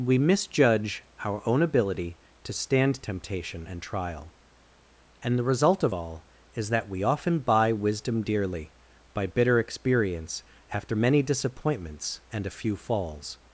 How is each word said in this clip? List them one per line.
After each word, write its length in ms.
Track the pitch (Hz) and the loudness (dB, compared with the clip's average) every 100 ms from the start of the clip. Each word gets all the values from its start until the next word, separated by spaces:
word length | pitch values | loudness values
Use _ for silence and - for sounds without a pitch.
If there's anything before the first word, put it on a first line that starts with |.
We 140 | 127 127 | 4 4
misjudge 880 | 147 190 - - 127 110 104 - - - | 4 2 0 4 4 4 0 -8 -14 -10
our 200 | 107 104 | -6 -4
own 160 | - 127 | 0 2
ability 560 | 165 139 98 90 87 - _ _ | 4 2 2 -2 -6 -8 _ _
to 100 | - | -12
stand 500 | - - 131 135 131 | -10 0 2 2 -2
temptation 640 | - 92 - 95 82 87 82 | -6 -10 -6 -8 -8 -12 -10
and 140 | 87 | -12
trial. 520 | - 101 87 80 80 _ _ _ _ _ _ _ _ _ | -8 -6 -6 -8 -14 _ _ _ _ _ _ _ _ _
And 160 | 120 123 | -2 0
the 60 | |
result 400 | 123 127 151 190 | 0 4 4 4
of 100 | 131 | 0
all 360 | 92 82 80 - _ _ | -2 -8 -12 -16 _ _
is 140 | - 104 | -8 -2
that 200 | 113 104 | -2 -2
we 120 | 95 | 0
often 380 | 104 143 - 165 | 0 0 0 0
buy 320 | 127 110 113 | 4 4 4
wisdom 500 | 110 104 107 - 113 | 2 0 0 -2 -2
dearly, 520 | 107 107 95 87 78 _ _ _ _ | 0 0 0 -4 -10 _ _ _ _
by 120 | - | -4
bitter 320 | 95 123 120 120 | -2 2 4 4
experience, 840 | 110 - 131 123 101 85 80 - - - - | 2 -4 2 2 2 -2 -8 -12 -14 -20 -8
after 240 | 101 - 107 | -8 -2 2
many 240 | 120 143 | 4 4
disappointments, 960 | 139 135 131 - 151 120 85 76 - - _ | 2 -2 -2 -2 -4 -2 -6 -10 -10 -12 _
and 160 | 110 | -6
a 40 | 92 | -6
few 260 | - 113 | -4 -4
falls. 600 | 98 - 110 85 76 - - _ | -4 -2 -2 -2 -8 -14 -16 _